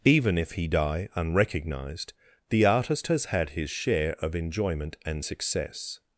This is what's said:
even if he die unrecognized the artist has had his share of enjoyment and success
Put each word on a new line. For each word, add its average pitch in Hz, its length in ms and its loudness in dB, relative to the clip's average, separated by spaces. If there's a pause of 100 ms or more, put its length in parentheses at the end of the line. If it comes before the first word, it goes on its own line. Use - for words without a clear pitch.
even 131 360 6
if 82 140 -4
he 85 140 -2
die 78 460 0
unrecognized 82 1000 -2 (360)
the 110 160 6
artist 127 400 2
has 160 200 -2
had 82 260 -2
his 78 180 -4
share 80 440 0
of 80 200 -4
enjoyment 82 720 -2
and 78 180 -4
success - 760 -6 (200)